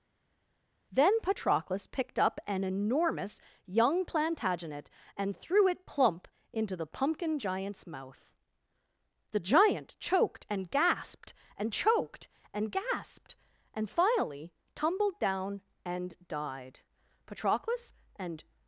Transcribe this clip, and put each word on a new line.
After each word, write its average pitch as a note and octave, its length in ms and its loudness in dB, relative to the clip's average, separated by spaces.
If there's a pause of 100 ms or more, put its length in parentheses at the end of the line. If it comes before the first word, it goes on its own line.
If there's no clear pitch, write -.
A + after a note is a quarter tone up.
(920)
Then F4 280 6
Patroclus F#3 640 0
picked - 320 -4
up F3+ 280 2
an F#3+ 180 -2
enormous G3+ 760 0 (260)
Young C4 380 2
Plantagenet F#3 840 -2 (260)
and G3 200 -2
threw F#4+ 320 4
it F4+ 180 -4
plump F#3+ 420 0 (240)
into G#3+ 240 -2
the D#3+ 120 -6
Pumpkin D#4 520 -2
Giant's F#3+ 460 -4
mouth. C3+ 460 -14 (1000)
The G#3+ 80 0
Giant G3 600 4
choked - 500 0
and F#3+ 220 -4
gasped, C#4 640 -2 (220)
and G#3+ 140 -2
choked - 560 0 (260)
and G#3+ 220 -2
gasped, F#4+ 600 -6 (400)
and A3 140 -2
finally F3 640 0 (240)
tumbled F#4 460 0
down G3 400 -2 (260)
and F3+ 280 -4 (120)
died. C3+ 540 -6 (460)
Patroclus A#3+ 680 -2 (240)
and E3+ 260 -6 (240)